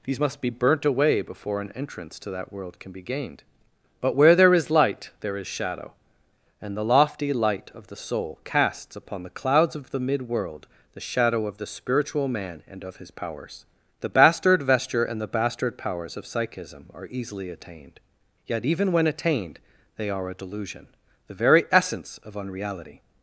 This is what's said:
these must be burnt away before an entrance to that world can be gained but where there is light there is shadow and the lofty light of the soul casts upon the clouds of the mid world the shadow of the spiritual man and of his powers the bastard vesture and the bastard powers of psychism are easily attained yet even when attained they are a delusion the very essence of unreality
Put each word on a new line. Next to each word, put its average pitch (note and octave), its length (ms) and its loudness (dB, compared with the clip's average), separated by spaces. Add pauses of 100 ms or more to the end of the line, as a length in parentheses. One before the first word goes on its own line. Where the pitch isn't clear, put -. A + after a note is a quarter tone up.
these C3 160 -4
must C#3 240 -2
be B2+ 80 0
burnt B2 360 2
away C3+ 360 4
before G2+ 400 -4
an G2+ 120 -8
entrance G2 480 -10
to G#2 100 -8
that F#2 220 -8
world F#2+ 260 -10
can G2 120 -14
be F#2 100 -12
gained G#2+ 420 -8 (580)
but C3 140 0
where D3+ 200 10
there F3+ 200 8
is D#3 160 2
light C3+ 400 4 (100)
there G2+ 160 -4
is F#2+ 100 -6
shadow F2+ 460 -6 (680)
and G2+ 160 -6
the G#2+ 80 -2
lofty C#3 480 2
light G#2+ 420 0
of A2 120 -16
the G2+ 100 -14
soul F#2+ 480 -6
casts - 500 0
upon G2 280 -8
the F2+ 120 -12
clouds C#3+ 400 2
of C#3+ 160 -10
the C3+ 80 -2
mid C3 300 -2
world F#2 380 -4 (260)
the - 80 -12
shadow A#2 460 2
of G2+ 100 -8
the G#2 100 -6
spiritual C#3 640 -2
man F#2+ 360 -6
and F#2+ 200 -12
of F#2 120 -10
his - 140 -14
powers - 540 -10 (340)
the A2 100 -6
bastard D#3+ 540 6
vesture B2+ 400 2
and A2+ 180 -4
the G#2+ 60 -4
bastard A#2 500 -2
powers F2 380 -6
of - 100 -10
psychism F2 680 -8
are F2 140 -12
easily G#2 420 -6
attained D#2+ 500 -14 (480)
yet A2+ 180 -2
even E3+ 280 0
when E3 120 4
attained C#3 540 -2 (380)
they G#2 120 -4
are F#2+ 200 -4
a F#2 60 -8
delusion F#2+ 600 -10 (320)
the G2+ 80 -14
very C3+ 380 6
essence - 460 0
of G#2 180 -12
unreality F#2+ 680 -8 (200)